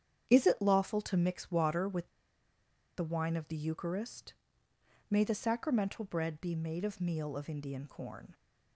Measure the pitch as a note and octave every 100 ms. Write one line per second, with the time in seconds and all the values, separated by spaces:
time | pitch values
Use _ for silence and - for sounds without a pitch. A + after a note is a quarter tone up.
0 | _ _ _ C4 F4+ - G3+ G3 F#3+ G#3+
1 | - F3+ F3 F3+ - E3+ D#3 E3+ G3 F#3
2 | - _ _ _ _ _ _ _ _ -
3 | D#3+ E3 D#3+ E3 D#3 D#3 D#3 D#3+ E3+ F#3
4 | A#3+ - - - _ _ _ _ _ _
5 | _ G3+ G#3 G#3 A3+ A3+ - A#3+ G3+ -
6 | G3+ E3+ E3 D#3 F3 E3 D#3+ E3 G#3 -
7 | F3 D#3+ D3+ C#3 D3 D3 C#3+ C3+ C#3+ -
8 | A#2+ G#2+ - - _ _ _